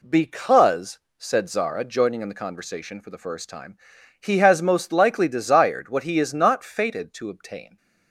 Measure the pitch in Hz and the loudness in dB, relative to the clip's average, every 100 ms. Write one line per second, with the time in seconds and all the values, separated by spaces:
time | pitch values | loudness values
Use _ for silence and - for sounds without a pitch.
0 | 123 165 151 - - 262 123 85 98 - | 0 0 0 -8 4 6 6 2 -8 -18
1 | _ _ - 117 92 101 95 107 123 127 | _ _ -2 -2 -2 -4 -4 -4 -6 0
2 | 123 117 104 101 98 87 - 87 80 101 | 0 0 -10 -8 -10 -10 -12 -12 -12 -16
3 | - 92 92 82 - 80 73 - _ _ | -16 -14 -12 -12 -12 -16 -18 -20 _ _
4 | _ _ - 196 196 165 175 175 - 165 | _ _ -4 4 6 6 2 0 0 2
5 | 220 226 165 123 104 147 123 65 76 131 | 2 2 -2 -2 4 4 4 0 -6 -6
6 | 143 160 139 147 185 254 - - 226 220 | -2 -2 -2 2 2 2 -6 -6 -6 -6
7 | - - 107 135 - 196 - 196 _ _ | -12 -12 -12 -12 -14 -16 -16 _ _ _
8 | _ | _